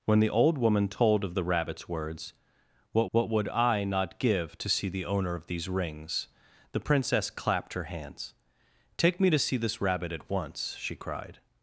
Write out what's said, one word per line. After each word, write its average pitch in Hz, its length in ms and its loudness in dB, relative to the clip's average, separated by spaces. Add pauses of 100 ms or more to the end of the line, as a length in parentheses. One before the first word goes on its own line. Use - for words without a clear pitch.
When 107 140 6
the 107 100 4
old 143 280 4
woman 107 300 2
told 107 360 4
of 90 120 -6
the 92 80 0
rabbit's 82 440 -2
words, 80 460 -6 (580)
"What 110 200 0
what 113 200 2
would 107 200 0
I 113 340 2
not 95 360 -2
give 95 380 0
to - 120 -6
see - 200 -2
the 90 160 -4
owner 92 300 0
of - 120 -10
these 85 220 -6
rings!" 82 580 -4 (440)
the - 80 -4
princess 127 500 0
clapped - 440 -2
her 87 120 -4
hands. 76 480 -10 (640)
"Take 175 220 2
me 185 100 6
to 151 100 4
see - 180 -2
this 110 240 -2
rabbit 87 300 0
at 80 180 -8
once!" 90 480 -4
she - 180 -8
cried. - 440 -10 (240)